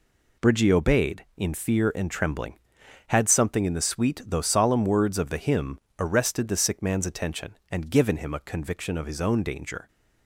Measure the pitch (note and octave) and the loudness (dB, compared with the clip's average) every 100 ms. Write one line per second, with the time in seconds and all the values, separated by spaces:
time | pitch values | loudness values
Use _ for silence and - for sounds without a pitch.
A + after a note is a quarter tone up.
0 | _ _ _ _ A#2 A2+ G#2+ F2+ D#2+ C#3 | _ _ _ _ 2 6 6 6 6 4
1 | D#2+ F2 - - F#2 D#2+ - A2+ A2 - | 2 -4 -16 -6 -4 -4 0 2 2 0
2 | F#2 - E2+ C#2 A1 - _ _ - - | -6 -2 -2 -2 -8 -12 _ _ -20 -20
3 | _ A2+ A2 - A2+ A2+ F#2+ E2+ - - | _ 2 4 2 2 2 0 -2 -4 0
4 | B2 D3+ - E2+ - G#2 A2+ B2 G2+ G#2 | -2 -2 -4 -2 0 2 4 2 2 2
5 | G#2 G2 D2+ D2+ - B2 C2+ C#2 _ - | 2 0 -4 -4 0 -2 -2 -10 _ -6
6 | F2 G#2+ A#2+ - A2+ G2+ - - G2 F#2+ | 0 0 0 -4 -4 -2 -2 -2 -2 -2
7 | F2+ - E2+ - - - _ F#2 D#2+ C3+ | -4 -4 -6 -6 -12 -16 _ -8 0 2
8 | B2 D2+ D#2 D2 - E2+ D2 F2 - F2 | 2 -2 -4 -8 -6 -8 -6 -6 -4 -6
9 | D2 D2 F2+ A#2 E2 C#2 C#2+ - - _ | -6 -4 -2 0 -2 -6 -10 -14 -16 _
10 | _ _ | _ _